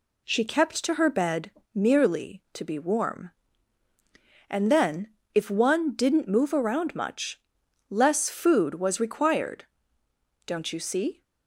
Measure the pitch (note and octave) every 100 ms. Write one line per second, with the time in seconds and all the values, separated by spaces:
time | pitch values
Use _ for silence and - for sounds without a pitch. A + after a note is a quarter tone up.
0 | _ _ - - A3 C#4 D#4+ - - D#4
1 | D#4+ - F3 E3 E3 _ _ G#3 G#3+ C#4+
2 | A#3+ D#3+ - G3 _ - E3 D3+ E3+ A3+
3 | F#3 - F3 _ _ _ _ _ _ _
4 | _ _ _ _ _ G3+ G#3 D#4 F#3 D#3
5 | G#3 _ _ G#3 G#3 G3+ B3 E4 D#4+ A3
6 | C4 D#4 G3 G3+ C#4+ D4+ A3 C4+ F4 -
7 | F#2 - - - _ _ _ _ _ G3
8 | C4+ D4 - - E4+ C#4 D3 E3 F#3 F#3+
9 | A3+ - D4+ B3 G#2 - - _ _ _
10 | _ _ _ _ - E3 D#3+ E3 - F3+
11 | C4 - _ _